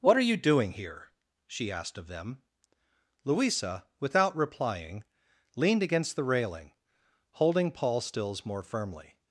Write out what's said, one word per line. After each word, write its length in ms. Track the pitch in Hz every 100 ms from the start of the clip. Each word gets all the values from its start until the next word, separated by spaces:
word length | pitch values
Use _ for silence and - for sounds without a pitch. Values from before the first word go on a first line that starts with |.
"What 160 | 180 254
are 40 |
you 140 | 240
doing 380 | 214 147 143 101
here?" 380 | 87 90 - - _ _ _ _
she 240 | - 107
asked 260 | 90 85 -
of 100 | 85
them. 340 | 87 98 131 _ _ _ _ _ _ _ _
Louisa, 640 | 135 165 262 - 95 92 _ _
without 360 | 139 190 190
replying, 680 | 156 147 - 127 92 80 101 - _ _ _ _
leaned 280 | - 170 220
against 320 | 165 165 156
the 80 | -
railing, 500 | 131 127 110 82 76 _ _ _ _ _ _
holding 380 | - 160 175 175
Paul 300 | - 131 120
stills 440 | - 120 101 101
more 180 | 107 98
firmly. 560 | 92 113 101 80 73 _ _